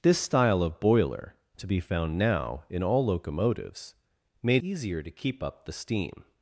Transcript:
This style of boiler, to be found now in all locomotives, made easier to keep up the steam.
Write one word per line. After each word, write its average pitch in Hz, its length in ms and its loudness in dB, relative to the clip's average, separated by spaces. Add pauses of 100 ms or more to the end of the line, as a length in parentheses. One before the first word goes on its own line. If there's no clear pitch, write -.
This 175 140 4
style 113 460 2
of 82 160 -2
boiler, 92 560 2 (220)
to - 100 -14
be 92 120 0
found 85 380 -2
now 76 540 0
in 90 100 -4
all 120 240 0
locomotives, 92 880 -4 (480)
made 127 220 2
easier 120 400 -6
to 80 80 -12
keep - 320 -6
up - 220 -8
the - 80 -12
steam. - 500 -6 (180)